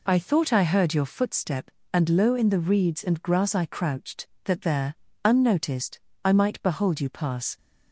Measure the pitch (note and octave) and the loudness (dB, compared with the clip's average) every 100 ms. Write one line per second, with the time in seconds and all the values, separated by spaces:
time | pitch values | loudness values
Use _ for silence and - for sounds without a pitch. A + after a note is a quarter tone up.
0 | - F3+ - D4+ D#4+ G#3+ E3+ G3 E3+ D3+ | 2 0 2 0 2 2 2 2 2 0
1 | C#3 - B3+ - - C3 - _ _ F3+ | -2 -4 -4 -4 -6 -6 -8 _ _ 0
2 | E3 E3+ A3 B3+ G#3+ F#3+ E3+ G3+ F3+ D#3 | 2 4 2 2 0 0 0 0 0 -2
3 | - E3 - F3+ G3 G3 E3+ - E3 C3 | -4 -4 0 0 0 -2 -4 -4 -4 -4
4 | - - - - - F3+ E3+ C#3+ C#3 - | -8 -18 -18 -12 -4 -2 0 -2 -2 -8
5 | - _ G#3+ B3+ B3 F3+ - C3 - - | -20 _ 2 2 2 0 -2 -4 -6 -14
6 | _ - F#3+ G3 G3+ - F#3+ D3+ G3+ D#3 | _ -4 2 2 2 0 -4 0 -2 0
7 | C#3 - D3 B2+ - - _ _ _ | -4 -4 -4 -4 -8 -12 _ _ _